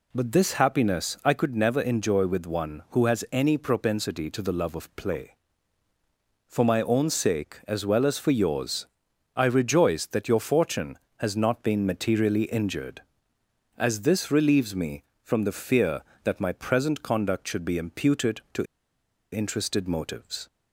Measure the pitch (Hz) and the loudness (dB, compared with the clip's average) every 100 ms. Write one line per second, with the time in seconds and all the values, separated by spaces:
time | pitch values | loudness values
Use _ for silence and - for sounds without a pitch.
0 | _ 127 120 160 190 - 135 151 110 87 | _ -4 2 2 2 2 2 4 0 0
1 | - - 139 147 156 113 110 135 123 117 | -4 -2 0 0 -2 2 2 2 0 -2
2 | 107 98 95 92 85 82 78 76 - 131 | 2 2 2 0 -2 -4 -4 -8 -4 2
3 | 117 117 - 127 143 151 - 113 113 107 | 2 2 -2 0 2 0 0 0 0 -2
4 | 104 85 78 - 98 87 85 80 - - | -4 -6 -6 -4 -4 -2 -4 -6 -12 -8
5 | 98 76 - _ _ _ _ _ _ _ | -6 -6 -8 _ _ _ _ _ _ _
6 | _ _ _ _ _ - 117 113 110 123 | _ _ _ _ _ 0 2 2 2 2
7 | 156 - 110 80 76 - - 107 98 110 | 2 0 0 -2 -6 -16 -8 -6 2 2
8 | 139 139 - 127 90 71 62 - - _ | 2 0 0 2 2 0 -4 -8 -10 _
9 | _ _ _ - 127 127 123 160 139 82 | _ _ _ 0 2 2 2 4 4 2
10 | - 107 - 110 - 143 165 - 73 64 | -4 -4 0 0 2 0 0 -4 -8 -10
11 | _ _ 110 101 110 120 113 104 98 87 | _ _ -4 0 0 0 -2 0 0 -2
12 | - 110 107 104 110 117 101 85 65 - | 0 2 2 0 0 -2 -2 -4 -10 -14
13 | _ _ _ _ _ _ _ - 120 107 | _ _ _ _ _ _ _ -2 -2 0
14 | 117 185 - 147 147 143 110 95 80 71 | 2 0 2 2 4 2 2 -4 -4 -6
15 | _ _ - 117 101 - - 127 90 69 | _ _ -2 0 0 -4 0 2 2 -2
16 | - _ - - 92 87 - 127 147 147 | -10 _ -4 -2 -4 -4 -2 0 0 -6
17 | - 110 98 92 - 101 85 85 85 - | -2 -2 0 -4 -4 -6 -4 -4 -6 0
18 | 143 143 120 110 _ - - _ _ _ | 0 2 -2 -4 _ -6 -6 _ _ _
19 | _ _ _ 104 104 110 - 107 92 82 | _ _ _ -6 -4 -4 -2 -4 -2 -4
20 | 73 57 _ - - _ _ | -4 -12 _ -14 -14 _ _